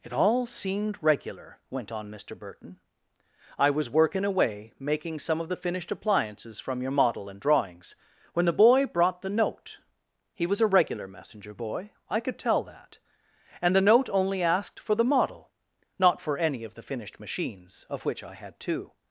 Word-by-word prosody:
"It 120 - -12
all 235 - +3
seemed 205 -1 0
regular," 155 -2 -1
went 125 -4 -7
on 105 -2 -7
Mister 105 -1 -8
Burton. - - -14 0.8
"I 140 - +6
was 145 -1 0
working 160 - +3
away, 110 - 0
making 150 +3 -3
some 160 +2 +2
of 165 - -5
the 180 - -2
finished 180 -1 -4
appliances 110 - -1
from 130 -1 -4
your 130 +1 -3
model 120 -7 +1
and 100 0 -14
drawings, 100 -11 0 0.4
when 175 +1 +2
the 170 +3 +2
boy 255 +5 +8
brought 180 -1 +1
the 190 - -5
note. 220 +3 -2 0.5
He 170 -2 -2
was 200 +2 +1
a 225 - +5
regular 190 - +2
messenger 105 +2 -12
boy, 120 - -7 0.2
I 215 - +1
could 250 +2 -5
tell - - +2
that. - - -19 0.6
And 175 +1 +3
the 195 +1 +5
note 240 +5 +6
only 195 -1 +1
asked 175 +3 +1
for 210 - 0
the 230 +2 +3
model 265 +1 +1 0.5
not 180 -2 +5
for 150 -2 -2
any 140 -6 -1
of 110 -1 -10
the 115 - -13
finished 120 -4 -8
machines, 90 -5 -5
of - - -7
which - - -2
I - - -12
had - - -15
two. - - -4
160 Hz, 185 wpm, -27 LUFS, 115-195 Hz, 0.8 s, boy